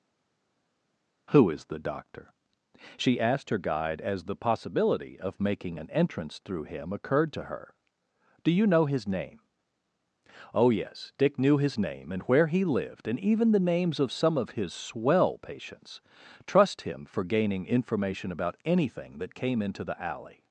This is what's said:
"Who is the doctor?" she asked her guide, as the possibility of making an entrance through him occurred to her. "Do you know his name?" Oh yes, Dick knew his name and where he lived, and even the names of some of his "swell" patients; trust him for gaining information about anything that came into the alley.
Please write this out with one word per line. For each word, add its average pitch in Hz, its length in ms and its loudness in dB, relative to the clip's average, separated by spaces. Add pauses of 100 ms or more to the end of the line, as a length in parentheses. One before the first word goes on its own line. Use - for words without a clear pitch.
(1300)
"Who 117 200 8
is 73 140 -8
the - 120 -8
doctor?" - 560 -10 (640)
she 123 240 2
asked 120 300 0
her 113 80 0
guide, 80 420 -2
as 98 220 -4
the 95 160 -6
possibility 107 800 -2
of - 200 -6
making 95 400 -4
an 78 140 -12
entrance 117 480 -2
through 87 240 -8
him 80 300 -8
occurred 139 400 0
to 85 180 -10
her. - 240 -12 (680)
"Do 156 60 4
you 190 140 4
know 165 200 6
his 131 240 -2
name?" 87 320 -4 (1120)
Oh 117 140 6
yes, - 480 -2
Dick 143 200 2
knew 143 200 4
his 139 200 0
name 71 360 -4
and 92 100 -6
where 151 240 4
he 180 160 0
lived, 110 460 -2
and 113 100 -2
even 220 320 2
the 208 80 4
names 175 400 0
of 135 140 0
some 160 240 2
of 113 140 -2
his 92 220 -4
"swell" 123 640 2
patients; - 640 -16 (460)
trust - 360 4
him 71 220 -8
for 98 200 -4
gaining 101 420 0
information 101 640 0
about 87 320 -4
anything 151 540 -2
that - 180 -8
came 127 260 -2
into 101 220 -4
the 87 180 -8
alley. - 500 -10